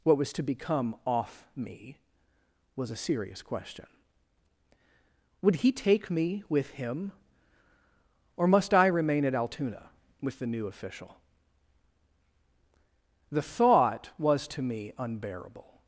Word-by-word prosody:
What 160 Hz, -2 st, +6 dB
was 145 Hz, -1 st, -2 dB
to 165 Hz, -, -4 dB
become 135 Hz, -3 st, -2 dB
off 120 Hz, -3 st, -3 dB
me -, -, -11 dB, 0.8 s
was 130 Hz, -3 st, -5 dB
a -, -, -8 dB
serious 110 Hz, -, -4 dB
question. -, -, -9 dB, 1.6 s
Would 195 Hz, -2 st, +4 dB
he 255 Hz, +8 st, +5 dB
take 210 Hz, -3 st, +2 dB
me 175 Hz, +4 st, -1 dB
with 145 Hz, -2 st, 0 dB
him 140 Hz, +10 st, -6 dB, 1.3 s
or 175 Hz, -1 st, +3 dB
must 200 Hz, +2 st, +5 dB
I 185 Hz, -1 st, +9 dB
remain 155 Hz, -5 st, +2 dB
at 130 Hz, -1 st, +1 dB
Altoona 120 Hz, -1 st, -5 dB, 0.3 s
with 135 Hz, -2 st, -5 dB
the 125 Hz, -, -5 dB
new 115 Hz, -2 st, -4 dB
official? 95 Hz, -, -13 dB, 2.1 s
The 150 Hz, +1 st, 0 dB
thought 235 Hz, -, +4 dB
was 150 Hz, -2 st, +2 dB
to 150 Hz, -1 st, -7 dB
me 110 Hz, -5 st, -5 dB
unbearable. 110 Hz, -7 st, -9 dB
145 Hz, 120 wpm, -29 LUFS, 120-175 Hz, 2.1 s, I